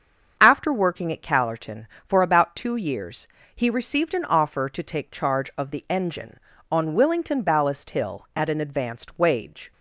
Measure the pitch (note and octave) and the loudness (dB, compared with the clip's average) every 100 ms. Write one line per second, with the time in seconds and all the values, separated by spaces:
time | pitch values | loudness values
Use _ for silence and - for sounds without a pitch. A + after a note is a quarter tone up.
0 | _ _ _ _ A3 C#4 D#4 B3 F#3 - | _ _ _ _ 6 8 0 2 0 0
1 | E3+ D#3+ - C#3+ A#2 A2+ - A2 A2 - | -6 -6 0 0 0 -4 -10 -14 -16 -20
2 | _ F#3+ F3+ F3 - - A#3+ A#3+ E3+ A#2+ | _ 2 4 4 4 -2 -6 -4 -4 -4
3 | F2+ - - _ _ - A#3+ A#3 A#3 C#4+ | -6 -8 -10 _ _ -2 0 0 -2 -2
4 | D#4+ F#4 D#4 D#3+ D3+ - C3+ - - D#3 | -2 -4 0 2 2 -2 -6 -6 -6 -6
5 | - - C#3+ C3+ C3 - C#3 C#3+ _ F#3 | -8 -4 -2 -2 -4 -8 -8 -8 _ -2
6 | F3+ - A2 - _ _ _ E3 D#3+ D#3 | -2 -6 -14 -20 _ _ _ -2 0 2
7 | D4 E4+ D#4+ C#4 E3+ D#3 C#3+ C#3 - D#3 | 2 2 -2 -2 2 2 2 -2 -4 -4
8 | G#2 F#2+ _ - D3+ D3+ D3+ C#3 A#2+ A#2+ | -4 -8 _ -4 -2 -2 -2 -4 -6 -8
9 | - - E3+ B2 - - - _ | -12 0 2 2 -4 -18 -20 _